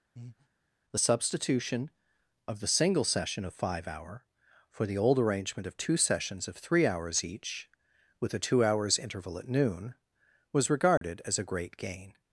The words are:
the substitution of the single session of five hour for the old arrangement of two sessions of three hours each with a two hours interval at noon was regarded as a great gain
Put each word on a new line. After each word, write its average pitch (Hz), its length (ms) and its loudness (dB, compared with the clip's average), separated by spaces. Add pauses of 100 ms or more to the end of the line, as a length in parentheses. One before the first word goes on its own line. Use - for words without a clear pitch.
(920)
the 107 80 -2
substitution 123 920 0 (580)
of 104 120 -6
the 104 80 -4
single 165 360 4
session 98 400 -2
of 85 100 -8
five 85 340 -4
hour 80 380 -10 (440)
for - 160 -2
the 98 120 -2
old 127 200 6
arrangement 98 480 0
of 90 120 -10
two 165 200 0
sessions - 500 0
of 98 80 -12
three 170 300 2
hours 85 380 -2
each - 460 -10 (500)
with 120 140 0
a 104 60 -2
two 127 240 4
hours 107 340 2
interval 92 400 -8
at 123 100 -10
noon 120 460 0 (580)
was 139 180 2
regarded 147 560 2
as - 120 -2
a 104 60 -2
great 87 320 -4
gain 95 380 -10 (180)